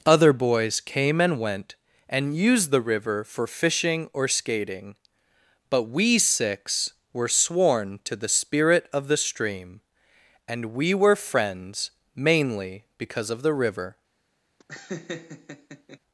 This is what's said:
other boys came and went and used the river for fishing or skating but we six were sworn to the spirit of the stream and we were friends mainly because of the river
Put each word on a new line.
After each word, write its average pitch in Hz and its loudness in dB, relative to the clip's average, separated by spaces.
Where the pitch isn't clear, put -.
other 160 10
boys 117 0
came 147 -2
and 175 0
went 104 -6
and 139 -4
used 196 2
the 135 4
river 107 -2
for 117 -6
fishing 165 -2
or 135 -2
skating 101 -4
but 127 2
we 190 2
six - -2
were 120 -4
sworn 120 0
to - -6
the 104 -8
spirit 160 2
of 139 -4
the 147 2
stream 95 -6
and 117 -8
we 156 0
were 202 4
friends 101 -4
mainly 123 0
because 113 -8
of 117 -6
the 156 2
river 104 -4